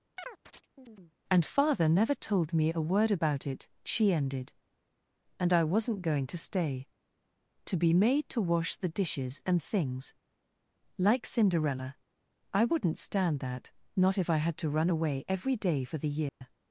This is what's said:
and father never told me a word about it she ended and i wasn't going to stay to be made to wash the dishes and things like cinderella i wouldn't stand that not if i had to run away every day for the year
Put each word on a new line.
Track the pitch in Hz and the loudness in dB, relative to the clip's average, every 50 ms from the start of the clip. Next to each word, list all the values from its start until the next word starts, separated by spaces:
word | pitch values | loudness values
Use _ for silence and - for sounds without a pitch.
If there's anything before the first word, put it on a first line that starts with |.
| _ _ _ 762 679 523 415 _ _ - - - _ _ _ 269 254 240 220 202 175 160 _ _ _ _ | _ _ _ -14 -14 -14 -16 _ _ -20 -20 -20 _ _ _ -20 -20 -20 -20 -20 -20 -20 _ _ _ _
and | 190 180 160 | 2 2 2
father | - - - 285 311 269 175 165 156 | 2 2 2 2 2 2 2 2 2
never | 165 185 226 226 285 | 4 4 2 2 0
told | _ - - 208 185 165 160 | _ -2 0 0 0 0 2
me | 165 160 156 160 | 2 2 2 2
a | 160 170 | 0 -2
word | 156 160 185 202 220 214 | -2 0 0 0 2 2
about | 208 165 165 151 147 135 - | 0 0 0 0 0 -2 -4
it | 139 135 - - _ _ _ _ | -6 -6 -6 -10 _ _ _ _
she | - - - 220 202 | -6 0 2 2 2
ended | 175 156 139 135 135 131 131 - _ _ _ _ _ _ _ _ _ _ _ _ _ _ _ _ _ _ | 4 2 0 -2 -4 -6 -8 -10 _ _ _ _ _ _ _ _ _ _ _ _ _ _ _ _ _ _
and | 180 175 | 2 2
i | 175 170 165 | 4 4 4
wasn't | 156 175 220 220 247 214 190 | 2 2 0 0 0 -4 -2
going | 175 165 151 143 135 | -2 0 0 0 -2
to | 131 - | -2 -4
stay | 165 - - - 190 170 147 135 131 139 _ _ _ _ _ _ _ _ _ _ _ _ _ _ _ _ | -6 -6 -4 -2 -2 -2 0 -2 -6 -8 _ _ _ _ _ _ _ _ _ _ _ _ _ _ _ _
to | - - | -4 -2
be | 156 170 165 | 2 2 4
made | 165 180 202 233 269 294 294 _ | 4 4 4 4 2 0 -2 _
to | - 247 | -2 -2
wash | 190 170 170 170 170 - - | 0 2 0 0 0 -4 -6
the | - - 170 | -4 -6 -4
dishes | - - 190 - - 143 131 127 131 - _ | -2 -2 -2 -2 -2 -4 -4 -4 -6 -6 _
and | - 180 170 | 0 0 0
things | - - - 196 156 131 127 127 - - - _ _ _ _ _ _ _ _ _ _ _ _ _ _ _ _ | 0 -2 -2 -2 -2 -2 -4 -6 -8 -10 -14 _ _ _ _ _ _ _ _ _ _ _ _ _ _ _ _
like | - 180 202 233 240 - | 0 2 2 2 2 -2
cinderella | - - 240 214 190 170 165 151 147 131 127 127 135 - _ _ _ _ _ _ _ _ _ _ _ | -2 0 2 2 2 2 2 0 0 -2 -2 -6 -8 -10 _ _ _ _ _ _ _ _ _ _ _
i | - 196 233 | 0 0 0
wouldn't | 233 330 320 - 165 - | 2 0 0 0 -2 -2
stand | - - - - 196 185 170 151 135 | -2 -6 -4 -2 0 0 0 0 -2
that | 135 127 127 127 - - _ - - _ _ | -4 -6 -6 -8 -10 -16 _ -20 -20 _ _
not | 190 180 190 190 | 2 2 2 2
if | 208 170 - | 0 0 2
i | 165 | 2
had | 151 151 170 160 - | 2 2 0 -2 -2
to | - 151 | -4 -2
run | 147 156 160 175 | 0 0 0 0
away | 170 156 160 156 139 135 - | 0 0 0 -2 -2 -4 -2
every | - 190 180 - 269 262 | -4 -4 -2 -2 -2 -2
day | 214 - 185 156 139 | 0 0 0 0 0
for | 127 - - | -2 -4 -4
the | 143 - 147 | -4 -2 -2
year | 143 156 156 139 _ _ 131 _ _ _ _ _ | -2 -2 -4 -4 _ _ -20 _ _ _ _ _